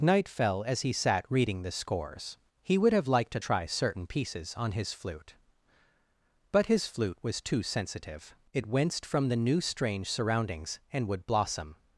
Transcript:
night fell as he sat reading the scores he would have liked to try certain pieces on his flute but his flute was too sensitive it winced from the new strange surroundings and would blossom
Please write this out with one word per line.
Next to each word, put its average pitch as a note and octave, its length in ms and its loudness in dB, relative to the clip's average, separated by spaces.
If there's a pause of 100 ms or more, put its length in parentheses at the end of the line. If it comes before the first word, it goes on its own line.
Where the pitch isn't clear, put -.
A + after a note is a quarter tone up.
night F#3 260 4
fell G2+ 360 0
as B2 180 -2
he B2+ 120 0
sat G2+ 360 2
reading A2+ 320 2
the F2+ 100 -4
scores - 680 -6 (260)
he F#3+ 140 2
would A3 160 6
have F#3 140 2
liked B2 260 2
to B2+ 60 -2
try F#2 300 0
certain F#2+ 400 -2
pieces - 500 -6
on A2+ 160 -2
his G#2 200 -4
flute - 420 -10 (1160)
but G3+ 140 4
his A3 200 4
flute G2+ 360 -2
was - 180 -4
too A2+ 220 -2
sensitive - 720 -6 (180)
it A#2+ 140 -2
winced C3+ 380 0
from C3+ 240 0
the A#2+ 80 2
new B2+ 240 4
strange G2+ 480 -2
surroundings G#2+ 720 -2 (120)
and B2 160 -2
would F#2+ 180 -4
blossom F#2 500 0 (200)